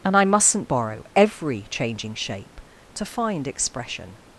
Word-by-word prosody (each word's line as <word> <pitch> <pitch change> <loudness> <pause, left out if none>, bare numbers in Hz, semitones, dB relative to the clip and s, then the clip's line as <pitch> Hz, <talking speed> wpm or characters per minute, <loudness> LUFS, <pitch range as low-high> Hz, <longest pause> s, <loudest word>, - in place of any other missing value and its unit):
And 195 0 +3
I 200 - +8
mustn't 210 +1 +5
borrow 115 -5 -3
every 155 - +2
changing 110 -2 -5
shape - - -8 0.3
To 210 - -5
find 205 - -4
expression... - - -5
160 Hz, 135 wpm, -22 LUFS, -, 0.3 s, I